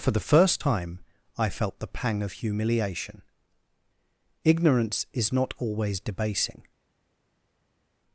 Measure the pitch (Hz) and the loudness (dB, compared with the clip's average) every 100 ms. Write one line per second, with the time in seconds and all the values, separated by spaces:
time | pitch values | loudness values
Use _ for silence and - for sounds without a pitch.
0 | - 104 - 151 185 - 147 104 87 87 | 2 0 4 6 6 2 0 0 -2 -10
1 | - _ _ - 107 - 101 - 104 - | -16 _ _ -2 -2 0 -4 -4 -8 -4
2 | 120 104 101 - 110 104 110 117 104 90 | -2 -2 -4 -4 -4 0 0 0 0 -4
3 | - 101 - _ _ _ _ _ _ _ | -10 -14 -20 _ _ _ _ _ _ _
4 | _ _ _ _ 160 165 170 127 117 - | _ _ _ _ 2 4 4 4 2 -4
5 | - 131 110 131 127 - 120 107 107 95 | -6 -4 0 0 -2 -4 -4 -2 -2 -2
6 | - 95 110 98 - - - _ _ _ | -6 -4 -4 -2 -4 -6 -20 _ _ _
7 | _ _ _ _ _ _ _ _ _ _ | _ _ _ _ _ _ _ _ _ _
8 | _ | _